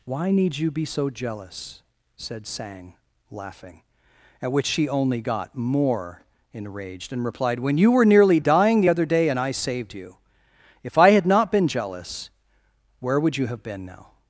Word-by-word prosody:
"Why 155 +9 -4
need 185 -6 0
you 160 +1 -2
be 155 +1 -5
so 145 -1 -4
jealous?" 110 -7 -11 0.4
said 110 -2 -11
Sang, 95 -4 -11 0.4
laughing; - - -16 0.6
at 125 - -5
which 140 -3 -1
she 155 -2 -1
only 130 -3 -2
got 115 +3 -6
more 120 -8 -3 0.3
enraged, 100 -2 -12
and 125 -2 -5
replied, 120 0 -4
"When 140 +3 -2
you 215 +7 +5
were 245 -2 +5
nearly 200 -5 +6
dying 180 +9 +3
the 180 - +4
other 170 -1 +2
day 165 0 +1
and 130 -3 -2
I 135 +1 -3
saved 125 -6 -6
you, 90 -2 -16 0.7
if - - -10
I 180 +4 +9
had 205 -4 +4
not 205 +3 +3
been 200 -6 +2
jealous, 95 - -8 0.7
where 130 +3 -1
would 155 -3 -1
you 130 -3 -2
have 120 -2 -10
been 100 -4 -11
now?" 95 +1 -20
130 Hz, 175 wpm, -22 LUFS, 110-165 Hz, 0.7 s, I